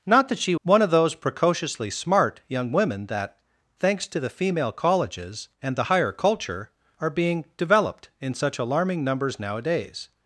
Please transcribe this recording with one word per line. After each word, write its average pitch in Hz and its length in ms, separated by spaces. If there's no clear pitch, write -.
Not 262 240
that - 100
she 180 240
one 202 180
of 196 100
those 165 220
precociously 151 760
"smart" 185 580
young 127 240
women 123 360
that, 101 300
thanks 196 300
to 170 120
the 127 100
female 165 420
colleges 107 800
and 131 140
the 127 80
"higher 147 300
culture" 107 580
are 160 100
being 170 360
"developed" 185 520
in 131 140
such 139 260
alarming 160 440
numbers 131 360
nowadays. 110 680